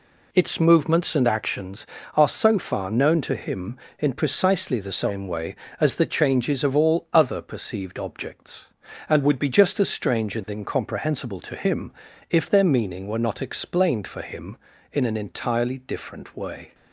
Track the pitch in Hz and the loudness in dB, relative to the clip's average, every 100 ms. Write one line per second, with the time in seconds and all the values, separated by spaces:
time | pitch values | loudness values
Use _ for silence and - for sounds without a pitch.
0 | _ _ _ - 170 - 165 165 147 170 | _ _ _ 0 0 2 6 6 6 0
1 | 165 147 120 110 - - 95 101 - - | 2 2 2 2 -4 -8 -8 -12 -14 -18
2 | - - 147 - 220 220 - 113 95 113 | -4 2 2 4 2 2 0 -4 0 2
3 | 143 165 - 120 - 104 92 127 - _ | 4 2 0 -4 -4 -6 -6 -10 -18 _
4 | 147 127 147 - 185 190 - 120 98 - | -4 0 -4 2 2 2 0 -2 -2 -2
5 | 117 98 98 82 82 - - - 151 - | -2 -2 -4 -4 -4 -8 -18 0 0 2
6 | 156 - 147 131 120 135 143 139 160 165 | -2 2 2 2 2 0 0 2 2 0
7 | _ - 131 92 - 107 - 104 92 - | _ 2 2 -2 -6 -12 -6 -6 -6 -6
8 | 92 - - - - - - _ - - | -8 -8 -12 -12 -20 -20 -20 _ -20 -18
9 | - 151 139 139 143 202 196 - 202 - | 0 4 4 2 2 4 4 4 0 0
10 | 147 117 107 113 101 104 101 131 - 107 | 0 0 0 -4 -4 -6 -2 -2 -2 -2
11 | 151 151 120 95 - - 196 113 - - | -2 -2 -4 -8 -8 -4 -2 -2 -4 -14
12 | - - _ 165 - 202 196 131 104 90 | -20 -20 _ 0 4 4 6 4 2 -6
13 | 98 113 117 - 117 - - 175 185 113 | -4 0 0 -2 -6 -6 -4 0 2 0
14 | 95 - - 85 87 117 _ _ _ 147 | -4 -10 -10 -10 -10 -14 _ _ _ -2
15 | 123 110 104 - 131 117 120 131 127 101 | 0 -2 -6 -6 -2 0 -2 -4 -6 -8
16 | - 80 - - 95 80 85 _ _ | -8 -14 -14 -8 -8 -8 -16 _ _